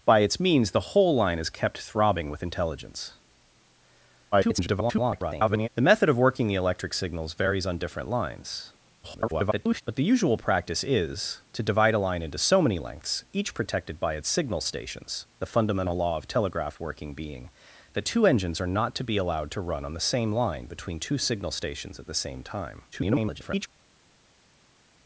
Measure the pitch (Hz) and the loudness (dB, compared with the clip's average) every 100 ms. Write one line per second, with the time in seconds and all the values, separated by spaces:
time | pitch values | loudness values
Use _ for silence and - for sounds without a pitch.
0 | - 110 104 - 185 147 110 - - 202 | 8 6 6 4 4 4 4 0 2 4
1 | 185 135 95 82 82 - 104 - - 107 | 6 4 2 0 -4 -2 -4 -4 -6 2
2 | 107 90 73 73 90 85 85 71 60 - | 4 2 -2 -6 -6 -2 -2 -4 -10 -12
3 | - - _ _ _ _ _ _ _ _ | -14 -16 _ _ _ _ _ _ _ _
4 | _ _ _ 101 117 110 87 95 113 110 | _ _ _ 4 4 0 0 0 0 0
5 | 123 - 85 73 101 107 110 - 143 185 | 0 -2 -4 0 0 2 -2 2 4 6
6 | 175 120 127 127 113 95 92 90 90 - | 4 4 4 4 0 2 0 0 -4 -4
7 | 92 82 80 - 95 98 92 87 85 - | -4 -4 -6 -2 0 0 -2 -4 -4 -6
8 | 67 120 80 50 - - - _ _ _ | -4 -4 -4 -8 -12 -14 -14 _ _ _
9 | - - - 80 95 107 226 226 - 120 | -20 -6 -2 0 2 2 0 -2 -4 0
10 | 165 247 175 110 - 92 - 82 - 120 | 2 4 4 2 2 0 0 -4 0 2
11 | 78 80 - - _ - 110 104 110 107 | 2 -4 -8 -10 _ -4 0 4 6 4
12 | 95 90 80 76 - 190 147 87 62 73 | 0 -2 -4 -4 2 4 4 2 -4 -10
13 | - - - 196 202 - 107 95 - 80 | -6 -8 -6 -6 -6 -6 -4 -4 -4 -4
14 | 85 78 - - 139 85 - 67 60 - | -4 -2 -2 -2 -2 -4 -4 -6 -8 -12
15 | - - - _ 95 117 107 98 90 87 | -10 -12 -12 _ 0 2 2 0 0 0
16 | 85 80 - 123 98 82 76 - 80 73 | 0 -2 -2 -2 0 -2 -6 -6 -10 -8
17 | 76 71 78 67 64 _ - - - - | -10 -10 -10 -12 -16 _ -20 -20 -8 -6
18 | - 233 208 120 90 82 90 98 117 - | -2 4 4 4 2 -2 0 0 -2 -4
19 | 127 101 90 80 76 107 85 76 71 82 | -2 0 0 -2 -4 -6 -4 -4 -6 -4
20 | - 127 113 107 117 71 62 85 - 82 | -2 0 0 0 -2 -4 -10 -10 -8 -8
21 | - 139 - 107 87 - 78 73 - - | -4 -2 -2 -2 -4 -4 -6 -6 -10 -12
22 | - 78 78 64 - 104 73 52 - - | -8 -6 -6 -8 -8 -8 -8 -12 -18 -4
23 | 87 120 107 - - 196 - _ _ _ | 0 2 0 -6 -4 -4 -4 _ _ _
24 | _ _ _ _ _ _ _ _ _ _ | _ _ _ _ _ _ _ _ _ _